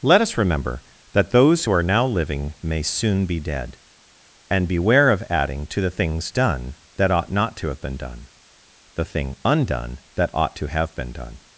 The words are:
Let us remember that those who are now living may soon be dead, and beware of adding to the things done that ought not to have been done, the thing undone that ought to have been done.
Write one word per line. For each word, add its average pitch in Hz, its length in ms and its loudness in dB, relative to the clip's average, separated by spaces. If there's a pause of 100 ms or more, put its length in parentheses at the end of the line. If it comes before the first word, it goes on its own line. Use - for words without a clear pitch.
Let 170 180 6
us 220 160 -2
remember 71 440 0 (320)
that 98 160 2
those 147 360 4
who 104 100 0
are 87 100 4
now 104 240 2
living 73 460 -2 (100)
may 80 200 -2
soon 98 420 0
be 85 160 -2
dead, 71 360 -6 (720)
and 92 180 0
beware 107 420 4
of 104 200 2
adding 71 380 0
to - 140 -4
the 92 100 0
things 82 400 -2
done 69 440 -2 (200)
that 95 160 2
ought 85 220 0
not 104 240 -2
to 90 100 -6
have 67 140 -6
been 67 160 -6
done, 62 320 -12 (680)
the 82 80 -2
thing 67 400 -4
undone 73 560 -2 (160)
that 87 180 0
ought 78 220 0
to 76 120 -6
have 80 280 -2
been 64 160 -8
done. 58 280 -12 (180)